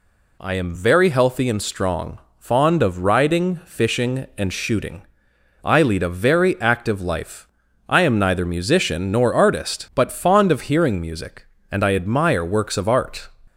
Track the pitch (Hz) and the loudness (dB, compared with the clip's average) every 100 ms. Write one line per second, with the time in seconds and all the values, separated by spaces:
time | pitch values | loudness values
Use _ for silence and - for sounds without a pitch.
0 | _ _ _ _ 95 92 90 85 104 165 | _ _ _ _ -6 -4 -4 0 4 4
1 | 185 131 127 - 123 107 - - 95 85 | 4 4 2 2 -2 -2 -4 -2 -2 -2
2 | 82 - _ _ - 120 156 170 104 90 | -6 -12 _ _ 0 2 4 2 0 2
3 | 95 117 151 170 180 170 - - 113 - | 2 2 2 0 -2 -4 -10 -2 -2 0
4 | 123 131 - - 95 - - 107 71 92 | -2 -4 -8 -4 -4 -4 -2 -2 -4 -12
5 | - _ _ _ _ _ - 139 143 95 | -20 _ _ _ _ _ 0 2 4 2
6 | 87 87 120 165 185 - 117 120 - 101 | -2 0 0 2 2 0 0 0 -2 -4
7 | 87 78 78 - _ _ _ _ - 156 | -4 -4 -6 -18 _ _ _ _ -2 2
8 | 175 107 95 92 87 87 90 175 - 82 | 2 2 2 0 -2 -4 0 0 0 -4
9 | 95 110 127 117 202 - - - - - | -2 0 0 2 2 0 -8 -12 -6 -2
10 | 127 - 175 202 196 139 - 147 160 95 | -2 0 2 4 4 0 0 0 0 -2
11 | 82 80 - - _ _ _ 101 98 95 | -6 -10 -12 -16 _ _ _ -2 0 0
12 | 90 127 165 98 85 104 101 - 95 123 | 0 0 0 0 0 -2 -2 -4 0 0
13 | - - - - - | -2 -12 -18 -20 -20